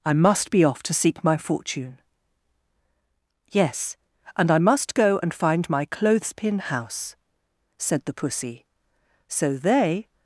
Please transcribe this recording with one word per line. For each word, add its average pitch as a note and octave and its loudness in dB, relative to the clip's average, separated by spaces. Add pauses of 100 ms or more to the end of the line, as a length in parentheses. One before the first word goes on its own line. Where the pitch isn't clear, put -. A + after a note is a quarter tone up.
"I D3+ 2
must F3 2
be F#3+ 6
off C#3+ 2
to E3 -4
seek - 0
my D#3+ 2
fortune." C3 -8 (1500)
"Yes, - 0 (380)
and E3+ 2
I D#3+ 6
must G#3+ 2
go G3+ 2
and E3+ -2
find E3+ 0
my D3 -2
clothespin G#3+ -2 (160)
house," - -8 (600)
said - -2
the - -6
pussy. B2 -6 (600)
So C#3 -2
they F#3+ 0 (180)